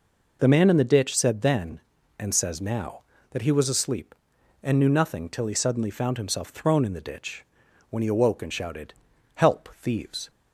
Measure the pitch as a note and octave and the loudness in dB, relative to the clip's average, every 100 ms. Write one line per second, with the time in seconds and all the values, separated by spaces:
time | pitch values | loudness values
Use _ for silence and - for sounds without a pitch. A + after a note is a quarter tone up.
0 | _ _ _ _ C3 C#3+ F#3+ E3+ B2 C#3+ | _ _ _ _ 4 6 6 4 6 4
1 | C3 - B2+ A2 C#3 B2+ E2+ D#2+ _ _ | 4 0 0 2 0 0 -4 -12 _ _
2 | _ - G2+ - F#2 E2 G2 A#2 D2+ - | _ -10 -4 -2 -2 -6 -4 -4 -6 -12
3 | _ _ _ B2+ A#2+ C#3+ C3+ B2+ - G#2+ | _ _ _ -4 0 2 0 -2 -4 -6
4 | - - _ _ _ _ C#3 C3+ C#3 D3 | -8 -20 _ _ _ _ 0 2 4 4
5 | D#3+ F2 E2 - A2 G2+ B2+ A#2+ A2 - | 0 -4 -8 -6 -4 -2 -2 -2 -4 -2
6 | B2 B2+ G2 - E2+ - D#3 D#3 A2+ F2 | -4 -4 -6 -6 -8 -4 0 2 0 -4
7 | D2 C#2 - - _ _ _ _ _ A2+ | -10 -12 -12 -14 _ _ _ _ _ -4
8 | A2 G#2+ A#2+ - D#2+ - E2+ D#2 D2 _ | 0 2 2 0 -8 -8 -8 -10 -16 _
9 | _ _ _ - E3 - - - - A2 | _ _ _ 2 2 2 -12 -8 -4 -4
10 | - - - _ _ | -6 -14 -14 _ _